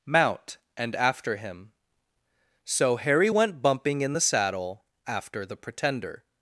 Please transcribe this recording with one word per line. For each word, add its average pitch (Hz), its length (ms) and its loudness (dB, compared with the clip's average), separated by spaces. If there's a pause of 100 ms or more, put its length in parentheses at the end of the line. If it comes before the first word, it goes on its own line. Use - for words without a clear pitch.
Mount 143 520 2 (180)
and 117 200 -4
after 123 400 0
him." 98 380 -12 (920)
So 127 300 2
Harry 147 340 2
went 208 340 2
bumping 139 400 2
in 139 140 -2
the 165 80 0
saddle 95 640 0 (220)
after 107 360 -6
the 98 140 -10
Pretender. 117 680 -6 (160)